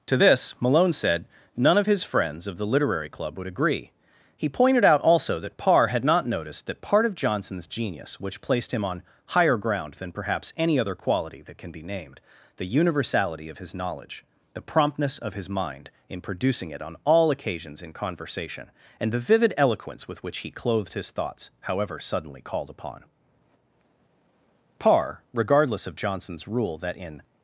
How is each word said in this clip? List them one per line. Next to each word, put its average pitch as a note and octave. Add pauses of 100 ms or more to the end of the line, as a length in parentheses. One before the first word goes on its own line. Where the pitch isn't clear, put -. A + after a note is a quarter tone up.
To C3
this, D3
Malone D#3+
said, E2+ (300)
none D3
of G3+
his G#3
friends E2+
of F2+
the G#2
Literary G#2+
Club D#2+
would F#2
agree. B2 (440)
He D3
pointed B3+
out D#3
also D3
that -
Parr C#3+
had A#2
not D#3
noticed E2+
'that -
part A3
of G#3
Johnson's G2+
genius, G2+
which G2
placed B2
him G#2
on F2+ (240)
higher D#3
ground G2
than -
perhaps F#2+
any E3
other G2
quality D#2+
that E2+
can F2+
be D#2
named E2 (340)
the F#2+
universality G#2+
of D#2
his F2+
knowledge, F2+ (280)
the -
promptness D3
of G2+
his F#2+
mind D#2 (200)
in F#2
producing F#2
it D2
on D#2+
all D#3+
occasions E2+
in E2
conversation, E2 (300)
and A2+
the B2
vivid G#3+
eloquence A#2
with -
which -
he D2+
clothed A2+
his -
thoughts, - (100)
however F#2
suddenly D2+
called D2+
upon.' C#2+ (1700)
Parr, G2+ (100)
regardless A#2+
of E2
Johnson's F#2+
rule G2+
that F2
'in D#2 (220)